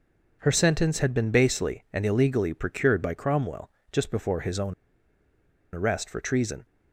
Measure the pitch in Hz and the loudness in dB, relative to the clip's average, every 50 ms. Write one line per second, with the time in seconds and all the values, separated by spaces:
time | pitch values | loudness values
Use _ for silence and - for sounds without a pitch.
0 | _ _ _ _ _ _ _ _ - 147 131 - - 170 160 - 165 160 156 - | _ _ _ _ _ _ _ _ -2 0 2 4 4 2 4 4 0 0 0 0
1 | - 131 123 127 113 110 107 123 127 123 - - - 73 60 - _ _ - 98 | -2 0 0 0 0 4 4 4 4 4 2 -2 -4 -4 -4 -6 _ _ -6 -2
2 | 101 104 101 117 135 139 127 120 98 82 82 _ - 120 - - - 139 113 90 | 0 2 4 4 2 2 2 0 0 0 -2 _ -6 -6 -4 0 2 2 2 2
3 | - 85 85 - - 139 143 147 131 87 - - - _ _ _ _ _ - 143 | 0 -4 -6 -4 -2 0 0 0 0 -2 -6 -10 -14 _ _ _ _ _ -4 -4
4 | - - - 110 - 104 92 85 - 98 90 98 98 98 92 _ _ _ _ _ | -2 -2 -6 -4 -2 -2 -2 -2 -2 -4 -4 -2 -4 -4 -6 _ _ _ _ _
5 | _ _ _ _ _ _ _ _ _ _ _ _ _ _ - 85 92 113 95 - | _ _ _ _ _ _ _ _ _ _ _ _ _ _ -8 -2 -2 -2 -2 -2
6 | - - - - - - 131 127 120 101 71 65 - _ _ _ _ _ | -6 -8 -10 -8 -4 0 0 0 0 -2 -6 -12 -14 _ _ _ _ _